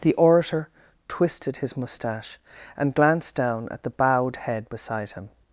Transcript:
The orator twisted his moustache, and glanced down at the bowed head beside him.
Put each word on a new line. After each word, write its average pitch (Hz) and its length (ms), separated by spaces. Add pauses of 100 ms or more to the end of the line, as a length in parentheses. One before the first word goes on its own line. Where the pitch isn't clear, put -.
The 160 140
orator 165 540 (380)
twisted - 500
his - 200
moustache, 117 640 (360)
and 139 200
glanced 156 400
down 117 340
at - 140
the 127 80
bowed 127 460
head 113 340
beside 110 420
him. 98 200 (220)